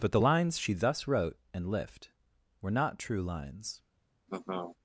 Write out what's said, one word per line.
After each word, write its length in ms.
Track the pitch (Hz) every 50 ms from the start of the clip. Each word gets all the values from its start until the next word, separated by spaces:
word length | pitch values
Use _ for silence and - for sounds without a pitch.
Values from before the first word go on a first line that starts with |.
But 100 | - 98
the 80 | -
lines 400 | 107 110 135 156 165 175 170 165
she 180 | - - - 101
thus 340 | 85 107 123 151 - - 139
wrote 280 | 139 117 87 78 - _ _ _
and 160 | - 92 87 92
lift 440 | 104 98 67 - - - - - _ _ _ _ _ _ _ _ _ _
were 100 | - 95
not 280 | 107 127 151 147 - -
true 220 | - - 117 98
lines. 640 | 90 90 87 80 71 69 71 98 107 - - - _ _ _ _ _ _ _ _ _ _ 95 92 - - 95 90 87 85 85 _